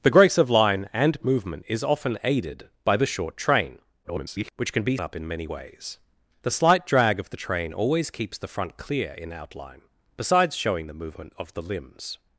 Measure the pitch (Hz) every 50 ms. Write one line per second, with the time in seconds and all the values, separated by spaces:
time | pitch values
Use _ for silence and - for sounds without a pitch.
0 | - 135 117 185 202 175 - 175 151 123 120 110 110 104 98 98 98 - - 110
1 | 135 160 156 - - 127 135 123 92 90 78 - - - 110 113 123 139 147 -
2 | - 135 113 98 - 123 143 131 87 76 69 - - - _ _ _ 110 101 107
3 | 135 - - - 87 80 - - - - 143 120 87 67 62 - _ _ _ _
4 | _ - 85 78 69 - - 98 107 - _ - 120 - - 123 104 120 131 123
5 | 85 - - 82 80 80 85 82 82 78 80 69 67 - - _ - - - _
6 | _ _ _ _ _ _ _ _ - 123 - - 165 160 180 180 - - 143 131
7 | 120 110 101 95 95 - - - - - 92 87 85 82 - 92 107 127 156 170
8 | 156 - - - 113 98 - - - - - - 92 85 - - - - 143 135
9 | 101 73 73 - 82 82 85 82 76 - - 71 69 67 67 - _ _ _ _
10 | _ _ _ - 117 - 180 180 185 165 - - - 110 95 85 80 78 76 80
11 | 82 80 78 - 78 - _ - 87 82 _ 87 82 90 101 85 65 64 _ -
12 | - - - _ _ _ _